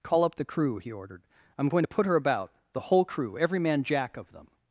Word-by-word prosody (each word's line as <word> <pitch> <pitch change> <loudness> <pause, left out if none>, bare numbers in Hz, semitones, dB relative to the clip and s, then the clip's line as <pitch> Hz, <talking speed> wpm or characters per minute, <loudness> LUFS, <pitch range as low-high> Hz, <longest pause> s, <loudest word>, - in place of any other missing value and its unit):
"Call 165 0 +3
up 170 -1 +1
the 150 - -5
crew," 140 -10 -2
he 115 - -12
ordered. 95 -4 -14 0.3
"I'm 140 +1 +1
going 175 +1 +3
to 160 - +2
put 215 -2 0
her 175 -3 +3
about. 140 - 0 0.2
The 130 - -5
whole 185 +4 +4
crew 140 - -6
every 175 +3 +1
man 155 -4 +1
Jack 135 -3 -2
of - - -14
them!" - - -22
150 Hz, 255 wpm, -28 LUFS, 125-170 Hz, 0.3 s, whole